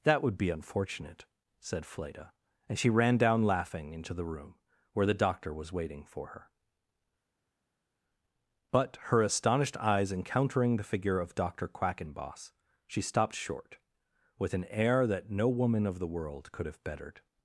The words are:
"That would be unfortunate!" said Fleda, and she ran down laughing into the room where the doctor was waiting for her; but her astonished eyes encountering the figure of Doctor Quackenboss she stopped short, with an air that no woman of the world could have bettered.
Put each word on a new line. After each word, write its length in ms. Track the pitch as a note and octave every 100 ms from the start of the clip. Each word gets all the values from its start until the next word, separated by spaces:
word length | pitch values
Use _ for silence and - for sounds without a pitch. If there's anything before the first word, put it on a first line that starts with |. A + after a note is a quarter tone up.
"That 200 | D3+ D3
would 120 | C#3+
be 140 | F#2+ F#2+
unfortunate!" 760 | D#2+ - G2+ G2 - D2 - - _ _ _
said 260 | - E2+
Fleda, 480 | D2+ - D2 - - _ _ _ _
and 120 | A2
she 100 | B2
ran 280 | A2+ A#2+ A#2+
down 260 | A#2 A2+
laughing 500 | G#2+ F#2 E2+ E2 D2
into 220 | E2 D#2+
the 100 | F2+
room 300 | E2+ D#2+ C#2+ - _ _ _
where 120 | G#2+
the 100 | G2
doctor 380 | G#2 G2 - E2
was 220 | D#2 D#2
waiting 320 | F2+ D#2+ C#2+ D2
for 220 | - D2
her; 220 | - - _ _ _ _ _ _ _ _ _ _ _ _ _ _ _ _ _ _ _ _ _ _
but 240 | B2+ C3 -
her 200 | - A#2
astonished 540 | G#2+ - A2+ B2+ C#3 -
eyes 380 | A2 G2+ G2
encountering 640 | F#2 F#2 B2 C3+ C3 B2 A#2
the 120 | G#2
figure 300 | G2+ G2 F#2
of 160 | E2+ -
Doctor 320 | E2+ - F2+
Quackenboss 840 | - F#2 - D#2+ C#2 C#2+ - - _ _ _ _
she 160 | -
stopped 340 | - A#2 A2
short, 460 | - - D2+ - - _ _ _ _ _ _
with 160 | F#2+
an 120 | F#2 F2+
air 420 | G#2+ A2+ B2+ B2
that 240 | F#2+ G#2
no 180 | G2+ A#2
woman 380 | B2 B2 A2 G#2
of 100 | F#2
the 80 |
world 460 | F2 E2+ D#2 C#2+ -
could 160 | - D#2+
have 160 | -
bettered. 380 | - D2 D2 - _ _